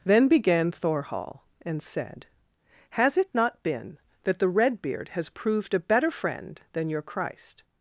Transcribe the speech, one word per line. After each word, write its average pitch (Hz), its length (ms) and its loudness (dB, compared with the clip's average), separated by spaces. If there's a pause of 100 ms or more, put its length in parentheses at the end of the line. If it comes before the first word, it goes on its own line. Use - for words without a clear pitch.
Then 220 240 6
began 175 440 4
Thorhall, - 720 -4 (180)
and 160 200 -6
said, - 440 -8 (640)
"Has 269 280 2
it 381 160 2
not 233 280 0
been 123 360 -6 (260)
that 185 160 0
the 196 80 4
Redbeard 196 640 0
has 170 200 -6
proved 214 440 -2
a 180 60 2
better 254 300 2
friend - 540 -6 (120)
than 160 160 -4
your 156 120 -4
Christ? - 640 -10 (180)